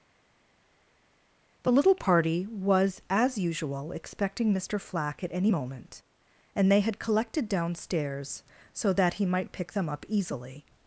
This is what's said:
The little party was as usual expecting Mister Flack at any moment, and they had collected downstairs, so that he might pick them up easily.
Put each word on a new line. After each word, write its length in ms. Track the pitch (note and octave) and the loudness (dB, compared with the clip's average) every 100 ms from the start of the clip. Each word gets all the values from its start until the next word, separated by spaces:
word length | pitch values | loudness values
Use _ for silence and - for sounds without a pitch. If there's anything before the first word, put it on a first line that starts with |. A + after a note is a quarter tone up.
| _ _ _ _ _ _ _ _ _ _ _ _ _ _ _ _ | _ _ _ _ _ _ _ _ _ _ _ _ _ _ _ _
The 80 | B3+ | 2
little 220 | B3 F4+ F#4+ | 6 6 4
party 520 | - E3+ D#3+ E3+ G3 | 4 4 4 -2 -4
was 500 | A3 F#3+ F#3+ G3 - _ | -4 2 4 2 -2 _
as 280 | G3 B3+ A3+ | 0 2 0
usual 540 | F3 D#3+ C#3+ C#3 D3+ | -2 -2 -4 -6 -8
expecting 600 | E3 - - G3 - A3 | -10 -12 -4 -4 0 0
Mister 260 | F#3 - G#3 | 0 -2 -6
Flack 460 | - F3 D3 - | -4 -4 -4 -6
at 40 | - | -6
any 180 | F3+ | 0
moment, 580 | G3+ E3+ B2+ C3 - - _ _ _ _ _ | 2 0 -2 -10 -14 -20 _ _ _ _ _
and 180 | - F#3+ | 2 4
they 80 | G3+ | 6
had 180 | G3+ G3+ | 2 -2
collected 480 | - G#3+ A#3+ D#4+ A3 | 0 0 0 -4 -2
downstairs, 960 | F3+ E3+ E3+ - F3 C#3+ C#3 C#3+ - _ - - | -2 -2 -6 -4 -2 -2 -6 -10 -12 _ -20 -18
so 180 | - G#3 | -2 0
that 200 | F3+ F3+ | 2 2
he 120 | - F#3 | 2 0
might 260 | F#3 - | 0 -4
pick 200 | - F3 | -8 -6
them 140 | G3+ D#3+ | -4 -4
up 200 | D3 - | -6 -4
easily. 560 | G#3 F#3 B2 B2+ C3+ _ _ | -4 -2 -8 -8 -16 _ _